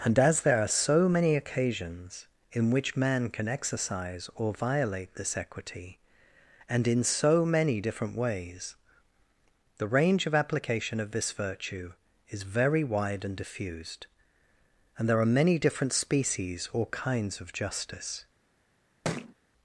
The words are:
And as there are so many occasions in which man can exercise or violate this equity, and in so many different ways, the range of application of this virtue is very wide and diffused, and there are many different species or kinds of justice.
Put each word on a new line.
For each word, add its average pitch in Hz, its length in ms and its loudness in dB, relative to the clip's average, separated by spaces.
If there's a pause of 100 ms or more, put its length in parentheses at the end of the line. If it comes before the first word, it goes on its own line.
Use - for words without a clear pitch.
And 113 140 4
as 160 240 6
there 127 180 4
are 104 80 2
so 165 400 4
many 170 280 4
occasions 95 880 -4 (260)
in 113 200 2
which 131 260 0
man 131 320 0
can 107 180 -6
exercise 92 840 -6
or 110 180 -2
violate 113 640 -2
this - 240 -6
equity, - 640 -12 (680)
and 120 200 2
in 120 160 4
so 160 420 4
many 156 360 2
different 107 340 -4
ways, 92 600 -6 (1000)
the 107 100 -2
range 160 380 4
of 151 80 0
application 131 680 0
of 104 120 -6
this 110 200 -2
virtue 95 600 -8 (380)
is 104 140 -8
very 127 400 2
wide 101 400 0
and 98 140 -4
diffused, 87 720 -10 (920)
and 113 100 0
there 113 140 4
are 113 140 4
many 160 240 4
different 139 340 2
species 92 800 -2
or 117 140 0
kinds 113 540 -4
of 90 120 -14
justice. - 720 -8 (1400)